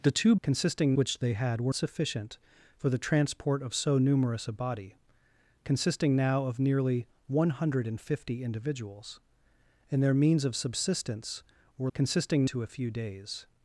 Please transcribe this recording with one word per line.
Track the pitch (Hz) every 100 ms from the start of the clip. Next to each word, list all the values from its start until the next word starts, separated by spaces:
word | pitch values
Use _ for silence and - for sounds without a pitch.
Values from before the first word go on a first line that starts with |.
The | 147
two | - 220 214
consisting | - 131 170 - 147 135
which | 131 -
they | 123
had | 107 127 117
were | 123
sufficient | - 156 - 156 117 107 - _ _ - _
for | 139
the | 123
transport | - 156 143 - 147 139
of | 131
so | - - 139
numerous | 131 139 123 113 -
a |
body, | 107 127 110 95 - _ _ _ _ _ _
consisting | - 135 185 - 156
now | 135 131 135
of | 131 120
nearly | 135 139 131 123 117 _ -
one | 139 170
hundred | 131 160 131 113
and | 110
fifty | - 151 - 120
individuals, | 123 110 123 135 104 101 - - _ _ _ _ _ _ _
and | 139
their | 139
means | 135 151 165
of | 135
subsistence | - 127 - - 180 - 110 - - _ _ _ -
were | 131
consisting | - 135 131 - 151 131
to | 123
a | 110
few | - 120
days. | 113 110 98 101 - - _